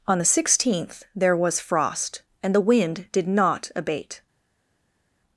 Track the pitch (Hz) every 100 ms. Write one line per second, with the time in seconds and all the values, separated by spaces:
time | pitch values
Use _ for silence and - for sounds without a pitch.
0 | - 185 165 - 330 - 254 175 104 -
1 | - 196 185 175 175 - - 170 139 -
2 | - - _ _ 190 202 190 240 170 165
3 | 180 196 170 202 180 147 - 180 160 147
4 | - - _ _ _ _ _ _ _ _
5 | _ _ _